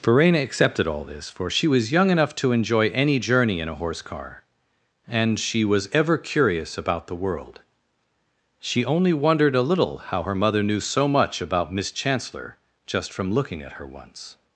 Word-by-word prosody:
Verena 155 Hz, +8 st, +5 dB
accepted 130 Hz, -, +1 dB
all 75 Hz, -2 st, -5 dB
this, -, -, -12 dB
for 90 Hz, -2 st, -7 dB
she 165 Hz, -, +2 dB
was 125 Hz, -6 st, +2 dB
young 190 Hz, +4 st, +4 dB
enough 155 Hz, -5 st, +2 dB
to 135 Hz, -4 st, 0 dB
enjoy 110 Hz, -2 st, +2 dB
any 140 Hz, +2 st, +2 dB
journey 115 Hz, -4 st, +2 dB
in 80 Hz, -1 st, -5 dB
a 80 Hz, -, -9 dB
horse 85 Hz, 0 st, -6 dB
car, -, -, -13 dB, 0.6 s
and 115 Hz, -2 st, 0 dB
she 110 Hz, +1 st, 0 dB
was 100 Hz, -1 st, 0 dB
ever 160 Hz, +2 st, +3 dB
curious 85 Hz, -, -1 dB
about 85 Hz, -3 st, -4 dB
the -, -, -11 dB
world; 90 Hz, +1 st, -7 dB, 1.0 s
she 120 Hz, -, -1 dB
only 170 Hz, +7 st, +2 dB
wondered 150 Hz, -2 st, +3 dB
a 125 Hz, -, +4 dB
little 125 Hz, -, 0 dB
how -, -, -5 dB
her 100 Hz, -, -4 dB
mother 105 Hz, +2 st, +1 dB
knew 105 Hz, 0 st, 0 dB
so 135 Hz, +7 st, 0 dB
much 140 Hz, -1 st, +1 dB
about 90 Hz, -1 st, -2 dB
Miss 95 Hz, -2 st, -4 dB
Chancellor -, -, -4 dB, 0.3 s
just -, -, -4 dB
from 95 Hz, -1 st, -4 dB
looking 100 Hz, -, -3 dB
at 65 Hz, -, -15 dB
her -, -, -13 dB
once. 70 Hz, -1 st, -17 dB
110 Hz, 185 wpm, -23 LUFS, 95-140 Hz, 1.0 s, Verena